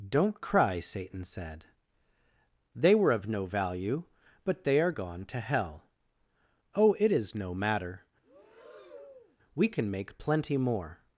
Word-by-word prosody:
"Don't 205 - +2
cry," 100 - +3
Satan 95 +1 -8
said; 85 -3 -10 1.1
"they 180 +6 +7
were 210 -3 +5
of 105 -3 -1
no 105 -3 -3
value." 100 - -3 0.4
"But 185 -1 -2
they 140 +2 +4
are 175 +2 +3
gone 95 - -7
to 125 +5 -6
hell!" 110 - -2 0.9
"Oh, 210 0 +6
it 215 +1 +4
is 110 - 0
no 95 -4 -6
matter; 95 -1 -2 1.5
we - - +4
can 115 - -3
make 95 0 -7
plenty 150 -1 0
more." 105 - -2
105 Hz, 135 wpm, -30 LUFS, 95-155 Hz, 1.5 s, they